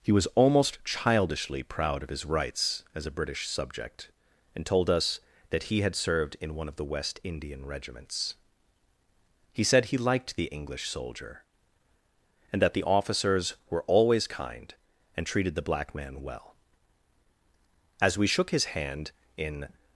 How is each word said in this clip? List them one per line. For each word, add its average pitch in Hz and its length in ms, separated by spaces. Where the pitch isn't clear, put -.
He - 100
was 101 160
almost 135 560
childishly 82 760
proud 73 400
of 71 80
his 71 160
rights 76 580
as 76 100
a 73 60
British 73 360
subject, - 600
and 85 100
told 92 240
us 85 320
that 80 120
he 107 180
had 101 140
served 80 460
in 78 140
one 78 120
of 73 80
the 78 100
West 73 380
Indian 73 420
regiments. - 680
He 113 100
said 123 220
he 139 120
liked 123 400
the 82 80
English 69 440
soldier, 62 540
and 98 100
that 90 120
the 95 100
officers 98 720
were 85 140
always 113 420
kind 60 480
and 85 120
treated 92 280
the 82 60
black 76 320
man 69 280
well. - 340
As 95 160
we 101 100
shook 185 220
his 151 160
hand 73 460
in 76 300